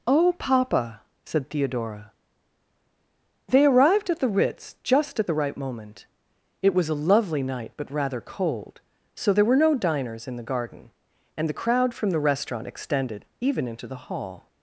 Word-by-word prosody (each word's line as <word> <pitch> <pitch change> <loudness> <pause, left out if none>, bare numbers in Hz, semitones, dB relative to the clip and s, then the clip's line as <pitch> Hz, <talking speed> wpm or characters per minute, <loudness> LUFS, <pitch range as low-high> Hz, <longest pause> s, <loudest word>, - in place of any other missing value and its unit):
"Oh, 335 +7 +5
papa!" 255 - +1 0.2
said 150 -3 -2
Theodora. 115 -7 -4 1.4
They 270 +3 +6
arrived 305 +10 +5
at 335 - 0
the 260 - +2
Ritz 200 -4 -1
just 280 -1 +2
at 215 - +1
the 170 - 0
right 145 -2 -2
moment. 115 -6 -8 0.6
It 195 0 +4
was 180 -3 +1
a 155 - 0
lovely 165 -1 +3
night, 130 -4 -6
but 145 -3 -7
rather 140 -4 -2
cold, - - -5 0.3
so 200 - +2
there 205 +1 +5
were 245 +4 +4
no 310 +2 +5
diners 135 - -2
in 125 - -6
the 120 - -8
garden, 120 -1 -6 0.4
and 155 0 -2
the - - -2
crowd 245 +4 +1
from 210 -4 -1
the 160 - +1
restaurant 140 -5 -1
extended 130 -7 -4 0.2
even 255 - 0
into 115 0 -9
the 130 -1 -12
hall. - - -8
155 Hz, 170 wpm, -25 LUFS, -, 1.4 s, They